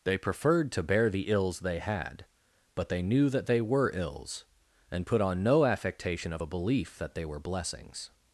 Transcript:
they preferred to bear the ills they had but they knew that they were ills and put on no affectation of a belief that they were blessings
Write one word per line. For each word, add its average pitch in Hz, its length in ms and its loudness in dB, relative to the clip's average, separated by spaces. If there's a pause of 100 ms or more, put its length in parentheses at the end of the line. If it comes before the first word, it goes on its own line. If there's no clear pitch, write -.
they 95 140 0
preferred 147 560 0
to 92 100 0
bear 107 260 4
the 95 200 -2
ills 95 300 2
they 90 200 -2
had 85 460 -6 (500)
but - 140 -4
they 90 140 0
knew 131 260 4
that 131 180 -2
they 120 140 4
were 123 340 2
ills 82 500 -6 (460)
and 87 160 -2
put 113 140 4
on 95 220 2
no 143 220 6
affectation 92 680 -2
of 85 100 -4
a 85 60 -2
belief 90 520 -2
that - 160 -8
they 82 100 -4
were 76 140 -8
blessings - 720 -8 (240)